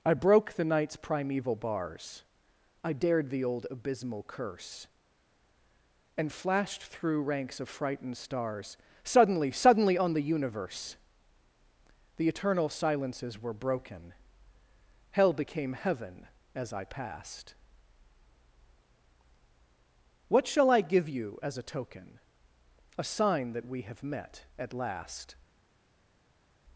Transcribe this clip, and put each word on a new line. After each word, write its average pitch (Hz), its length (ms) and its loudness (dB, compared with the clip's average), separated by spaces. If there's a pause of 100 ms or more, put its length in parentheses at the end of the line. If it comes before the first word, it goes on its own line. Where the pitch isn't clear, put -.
I 165 120 4
broke 202 400 6
the 170 100 0
Night's 156 320 2
primeval 139 600 -2
bars, 101 680 -6 (580)
I 165 120 -2
dared 160 340 2
the 131 160 -2
old 123 260 -2
abysmal 120 520 -6
curse, - 680 -10 (1300)
And 156 160 -2
flashed 190 500 -2
through 156 420 -2
ranks 139 360 -4
of 127 80 -6
frightened 139 480 -6
stars 110 600 -6 (260)
Suddenly 185 480 6
Suddenly 202 460 6
on 175 160 2
the 156 80 2
universe! 135 760 -4 (1200)
The 160 120 2
eternal 180 400 0
silences 131 760 -4
were 117 120 -6
broken; 110 600 -4 (1000)
Hell 196 200 6
became 143 400 -4
Heaven 113 560 -4 (260)
as 123 180 -6
I 98 120 -6
passed. - 680 -12 (2750)
What 254 180 4
shall 269 240 4
I 240 120 8
give 165 260 2
you 113 340 -6
as 135 160 -6
a 123 40 -6
token, 110 580 -10 (800)
A 151 60 -6
sign 156 480 0
that 117 140 -6
we 127 160 -6
have 107 200 -12
met, 135 440 -8 (120)
at 127 140 -8
last? 107 640 -8 (1400)